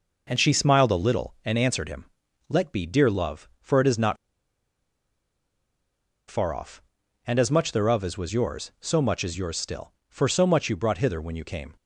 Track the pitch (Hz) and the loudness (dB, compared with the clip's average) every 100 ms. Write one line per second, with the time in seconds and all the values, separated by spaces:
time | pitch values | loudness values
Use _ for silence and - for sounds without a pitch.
0 | _ _ - 123 151 135 147 139 127 92 | _ _ -6 0 2 2 4 4 4 4
1 | 101 107 - - - 117 123 - 80 71 | 2 0 -4 -10 -4 0 0 -2 -8 -10
2 | - _ _ _ _ 143 170 101 85 135 | -16 _ _ _ _ -2 -2 -6 -2 4
3 | 135 98 80 73 - _ - 135 135 117 | 4 2 -4 -6 -18 _ 0 2 4 2
4 | 110 - _ _ _ _ _ _ _ _ | -2 -2 _ _ _ _ _ _ _ _
5 | _ _ _ _ _ _ _ _ _ _ | _ _ _ _ _ _ _ _ _ _
6 | _ _ _ - 90 64 - - _ _ | _ _ _ -4 -2 -4 -10 -20 _ _
7 | _ _ - 120 117 156 160 113 104 117 | _ _ -2 0 2 2 0 0 0 0
8 | 95 90 85 113 101 - - _ - 160 | -2 -6 -4 -2 -2 -6 -14 _ -2 0
9 | 127 90 95 82 90 - - 82 - _ | 0 0 -4 -6 -6 -6 -8 -10 -12 _
10 | _ - 135 - 180 160 - 95 110 92 | _ -2 0 2 2 2 0 -2 -2 0
11 | 135 82 80 80 76 85 71 _ | -2 -2 -6 -8 -8 -10 -12 _